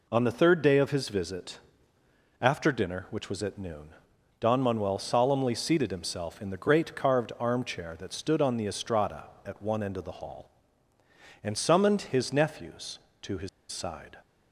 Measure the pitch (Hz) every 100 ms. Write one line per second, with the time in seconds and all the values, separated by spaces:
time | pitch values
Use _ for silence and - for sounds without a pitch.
0 | _ 113 123 113 170 175 143 139 139 143
1 | - 101 85 92 - - _ _ _ _
2 | _ _ _ _ 123 147 160 120 90 90
3 | - 107 - 98 101 - 95 76 76 -
4 | _ _ _ _ 113 127 127 110 101 98
5 | - 120 127 139 131 113 - 160 110 92
6 | - 95 85 - 98 95 151 156 156 -
7 | 139 127 110 - 120 123 123 - 85 82
8 | 92 - - 156 139 117 104 - - 113
9 | 98 73 - - 98 - 101 107 101 95
10 | 87 - - 69 - _ _ _ _ _
11 | _ _ - - 104 107 - 170 202 208
12 | - 131 117 135 156 - 82 - - -
13 | _ _ - 95 92 _ - - 90 78
14 | 67 - _ _ _